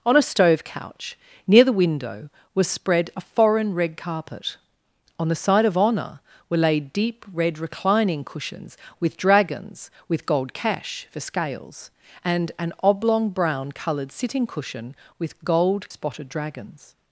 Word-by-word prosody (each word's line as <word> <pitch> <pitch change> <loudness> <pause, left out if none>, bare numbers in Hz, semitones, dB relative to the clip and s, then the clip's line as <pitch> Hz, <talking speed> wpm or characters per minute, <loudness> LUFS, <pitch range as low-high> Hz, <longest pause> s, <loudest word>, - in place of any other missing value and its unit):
On 245 +4 +6
a 295 - +8
stove 170 - +4
couch, - - -11 0.3
near 220 +6 +11
the 255 -6 +1
window, 145 - -1 0.3
was 190 -2 +3
spread 170 -2 0
a 190 - -7
foreign 215 0 +3
red 170 -2 -1
carpet. 160 -2 -7 0.6
On 165 - -1
the 165 - +1
side 195 +6 +4
of 210 -5 +2
honour, 200 - +1 0.3
were 170 - 0
laid 155 -4 +2
deep 225 +5 -2
red 170 -2 -1
reclining 190 0 +1
cushions, 170 +6 -10 0.2
with 165 -2 -1
dragons, 200 0 +2 0.2
with 165 -2 -2
gold 135 -5 -1
cash - - -4
(for - - -9
scales), - - -6 0.3
and 175 -1 -1
an 170 0 -4
oblong 220 +2 +3
brown 150 -7 -2
coloured 140 -4 -5
sitting 250 0 -2
cushion 130 - -9 0.2
with 165 -2 -6
gold 180 +4 +1
spotted 150 -1 -8
dragons. 150 +1 -9
175 Hz, 145 wpm, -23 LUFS, 155-205 Hz, 0.6 s, near